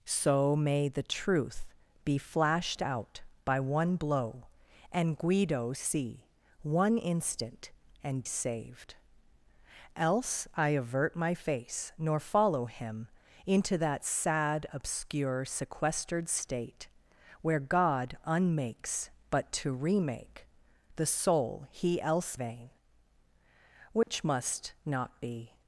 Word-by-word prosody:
So 140 0 +4
may 145 -1 +2
the 140 +1 -3
truth 165 - 0 0.4
be 145 -1 +2
flashed 160 +4 +1
out 125 -6 -4 0.2
by 135 -1 +3
one 155 +7 +2
blow, 135 -7 -2 0.4
And 165 -3 +1
Guido 165 -9 +2
see, 130 -3 -2 0.4
one 185 +9 +4
instant, 170 - -2 0.3
and 135 -3 -4
saved. 120 0 -5 1.0
Else 165 +10 +2
I 155 -2 +3
avert 140 +2 +1
my 170 0 +1
face, 150 -8 -3
nor 155 -1 +1
follow 200 - +3
him 110 -1 -9 0.4
Into 195 0 +4
that 155 -4 0
sad 155 -2 +2
obscure 135 -1 -2
sequestered 165 +5 -2
state 120 -7 -2 0.5
Where 160 -1 +2
God 140 -4 +2
unmakes 160 -8 0 0.2
but - - 0
to 145 - -1
remake 150 - -1 0.5
the 160 -1 0
soul 160 -4 +2
He 175 -1 0
else 160 -1 0
vain; 120 -1 -8 1.2
which 230 -1 +1
must 135 -6 0
not 130 -5 -3
be. 115 -1 -9
150 Hz, 105 wpm, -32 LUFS, 130-165 Hz, 1.2 s, So